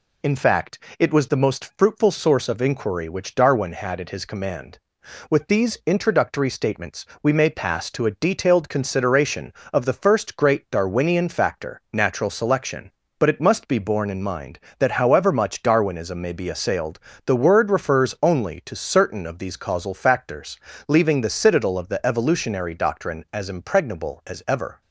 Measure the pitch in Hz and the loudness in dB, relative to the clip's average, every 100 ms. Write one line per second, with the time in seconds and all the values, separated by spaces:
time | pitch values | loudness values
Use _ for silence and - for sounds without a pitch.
0 | _ _ 147 135 127 90 - - - - | _ _ -2 2 2 2 -2 -18 -20 -2
1 | 165 151 135 135 135 131 - - 113 - | 2 2 2 2 2 0 -12 0 0 4
2 | 107 - 160 131 - 113 131 139 104 87 | 0 2 2 2 0 -2 -2 0 -2 -4
3 | 82 92 - - 127 123 92 85 98 90 | -4 -8 -6 4 4 4 0 -6 -8 -8
4 | 87 98 - 104 95 82 62 - _ _ | -8 -10 -8 -6 -6 -8 -12 -20 _ _
5 | - - - 156 - 214 233 - - 202 | -20 -20 0 0 2 0 0 -2 -2 0
6 | - 160 120 - 135 - 113 98 82 - | 2 2 0 -2 -4 0 -4 -2 -10 -14
7 | - - 147 151 156 - 92 82 - - | -20 -2 0 4 2 0 -4 -4 -6 -4
8 | 113 104 170 190 180 180 151 143 131 135 | -4 0 -4 0 2 2 2 -4 -2 0
9 | 123 135 147 - 69 - - - 123 - | 4 4 2 -4 -10 -18 -2 -2 0 0
10 | 202 214 - - 147 139 _ 107 95 107 | 2 2 -2 0 2 2 _ -2 0 0
11 | 160 175 175 - 92 - 67 - _ 107 | 0 0 -2 0 -2 -2 -14 -14 _ -2
12 | 101 - 104 - 113 131 - 71 - _ | -2 -2 -6 -4 -2 -2 -2 -12 -16 _
13 | _ _ 147 151 170 220 - 120 98 107 | _ _ 0 2 2 0 -2 -4 0 -2
14 | 104 98 101 85 65 82 - _ 127 - | -2 -4 -6 -6 -10 -18 -20 _ 0 2
15 | 123 156 190 131 101 - 120 113 101 85 | 4 4 4 0 -2 -2 2 2 2 -4
16 | 87 87 87 85 90 78 - 92 80 - | -8 -6 -6 -6 -8 -4 -2 -2 -4 -10
17 | - - - 127 147 208 208 196 - 135 | -20 -10 -2 2 6 4 4 0 2 2
18 | 127 - 165 156 95 78 - - - 185 | 2 0 2 2 -2 -8 -14 -12 0 2
19 | 196 107 82 87 95 - - 90 92 - | 2 -4 -8 -8 -10 -8 -4 -4 -4 -2
20 | 135 127 - 76 - - - - - 151 | 0 0 -4 -14 -14 -18 -20 -18 0 2
21 | 160 143 110 - 220 165 107 92 90 101 | 4 0 -2 2 2 4 0 -4 -4 -4
22 | 123 117 123 170 - 95 87 85 82 - | -2 -2 0 -2 -2 -6 -6 -4 -4 -4
23 | 90 80 - 104 95 92 - 196 143 85 | -10 -10 -10 -10 -8 -10 -2 -2 -2 -8
24 | 80 65 - 90 - 131 69 - _ | -8 -10 -14 -10 -4 -4 -4 -12 _